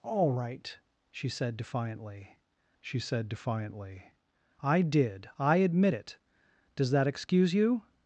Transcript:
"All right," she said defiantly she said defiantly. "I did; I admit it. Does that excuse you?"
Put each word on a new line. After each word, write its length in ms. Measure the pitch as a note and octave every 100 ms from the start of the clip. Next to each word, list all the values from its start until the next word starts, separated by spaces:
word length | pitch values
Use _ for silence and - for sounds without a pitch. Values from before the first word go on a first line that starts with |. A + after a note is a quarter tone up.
"All 280 | - A3 D#3+
right," 480 | B2 A#2+ C3 - - _ _ _
she 180 | - C3
said 280 | - B2 A2
defiantly 760 | A2 B2+ A#2 A2 G#2+ G2+ G2 _ _ _ _ _
she 180 | - B2+
said 300 | - A#2+ G#2+
defiantly. 800 | G#2+ - A2+ G#2+ G#2 G2 F#2+ - _ _ _ _ _
"I 220 | C#3 E3+
did; 460 | E3+ D3+ B2 G2 G2 -
I 200 | C#3+ F3
admit 360 | F#3+ E3+ G3
it. 240 | A#2+ - - _ _ _ _ _
Does 160 | - C3
that 160 | C#3 C#3
excuse 460 | - - F3+ F#3
you?" 300 | F#3+ G#3+ A#3+ _ _